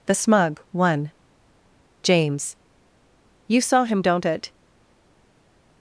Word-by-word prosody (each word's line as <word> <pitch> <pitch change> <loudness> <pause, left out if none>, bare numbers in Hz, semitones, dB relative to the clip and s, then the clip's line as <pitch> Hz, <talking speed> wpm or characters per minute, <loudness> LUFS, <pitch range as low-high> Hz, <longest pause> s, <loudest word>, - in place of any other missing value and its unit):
"The 195 - +3
smug 195 -7 +2
one 165 -5 0 0.9
James." 155 -6 +1 0.9
"You 235 +4 +3
saw 255 0 +3
him 215 -5 -1
don't 180 -1 0
it?" 160 -2 -4
180 Hz, 95 wpm, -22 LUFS, 160-210 Hz, 0.9 s, The